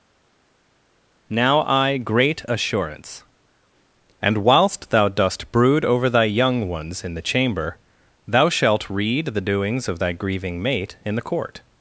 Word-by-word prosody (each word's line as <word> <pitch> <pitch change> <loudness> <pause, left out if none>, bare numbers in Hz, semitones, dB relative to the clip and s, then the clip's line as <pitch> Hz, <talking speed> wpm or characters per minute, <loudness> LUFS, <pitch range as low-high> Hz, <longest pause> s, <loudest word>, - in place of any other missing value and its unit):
Now 130 +7 +3
I 135 0 +2
great 125 +5 +1
assurance; 95 -9 -4 1.0
and 105 0 +1
whilst 190 +11 +4
thou 105 -3 +4
dost 95 -1 -2
brood 130 +6 +3
over 125 +1 +2
thy 120 -2 +4
young 120 0 +1
ones 85 +2 -8
in 90 -2 -8
the 80 - -8
chamber, 130 +1 -1 0.5
thou - - +5
shalt 105 0 +1
read 110 +10 -2
the 100 - -3
doings 100 +6 -2
of 85 - -4
thy 90 -2 -1
grieving 95 -1 -6
mate 95 +1 -2
in 105 +1 -4
the 120 - -6
court. - - -6
110 Hz, 140 wpm, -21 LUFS, 95-125 Hz, 1.0 s, thou